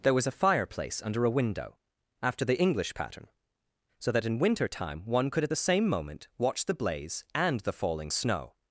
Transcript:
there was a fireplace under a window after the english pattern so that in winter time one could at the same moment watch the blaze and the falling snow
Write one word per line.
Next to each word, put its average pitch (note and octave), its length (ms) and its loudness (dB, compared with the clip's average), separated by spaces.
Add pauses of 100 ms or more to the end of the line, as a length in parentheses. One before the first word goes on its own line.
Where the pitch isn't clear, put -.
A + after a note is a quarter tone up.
there C3 120 6
was B2+ 100 2
a F#3+ 300 4
fireplace - 500 -4
under A2 200 0
a A#2 100 2
window G#2 420 -2 (460)
after B2+ 200 -2
the B2 160 2
english D#3+ 360 2
pattern - 320 -8 (720)
so - 120 0
that A2+ 140 2
in A2+ 140 0
winter F3+ 280 2
time D#2+ 380 -6
one B2 240 0
could D3+ 140 0
at D3 80 -2
the D3+ 140 -2
same F#3+ 260 2
moment D#2 480 -4
watch - 300 0
the E3+ 80 -2
blaze D#2+ 500 -4 (100)
and D#3 260 2
the G2 120 -2
falling D#2 400 -2
snow E2+ 460 -2 (140)